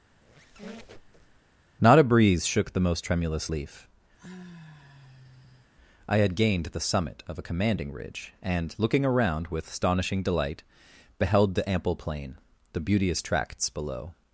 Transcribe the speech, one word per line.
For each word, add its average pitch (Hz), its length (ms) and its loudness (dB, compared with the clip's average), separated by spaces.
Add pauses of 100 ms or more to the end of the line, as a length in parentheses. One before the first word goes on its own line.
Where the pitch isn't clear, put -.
(1800)
Not 120 160 8
a 156 60 8
breeze 110 420 4
shook - 260 -2
the 95 80 -2
most 87 260 0
tremulous 82 440 -2
leaf. 73 400 -8 (2250)
I 107 120 2
had 101 160 2
gained 95 320 2
the 85 140 -8
summit - 460 -4
of 78 120 -10
a 78 40 -10
commanding 87 480 -2
ridge, - 520 -14
and 87 340 -2
looking 135 300 0
around 98 420 0
with 80 200 -6
astonishing 90 540 0
delight 80 400 -2 (560)
beheld 101 360 4
the 95 140 0
ample 90 280 0
plain, 71 400 -10 (380)
the 90 60 -2
beauteous 92 420 2
tracts - 480 -4
below. 73 420 -8 (220)